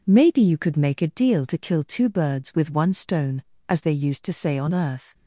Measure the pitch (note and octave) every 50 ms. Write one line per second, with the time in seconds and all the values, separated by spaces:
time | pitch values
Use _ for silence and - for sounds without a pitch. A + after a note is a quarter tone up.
0 | _ G3 F#3+ A#3 D4+ E4+ - C#4 A3 F3+ D#3+ D3+ - E3+ D3 D3+ C#3+ C#3+ C#3 -
1 | F3 D#3 _ - B3+ B3+ A#3 D#3 C3 - - E3 - - F#3 D#3 D3 - - -
2 | B3 A#3+ G3+ F#3 D#3+ C#3+ C#3 C3+ C3 - _ E3 D3+ D#3+ D3 D3+ D#3+ F#3 F#3 -
3 | - - F#3+ D#3+ C#3+ C3+ C3 C3+ - _ _ _ _ - - D#3 - E3 D3+ C#3+
4 | C#3+ C#3+ C#3 - - - E3+ - - E3 C#3+ C3+ C#3 D#3 F3+ F3+ E3+ C#3 C3 B2+
5 | - - _ _ _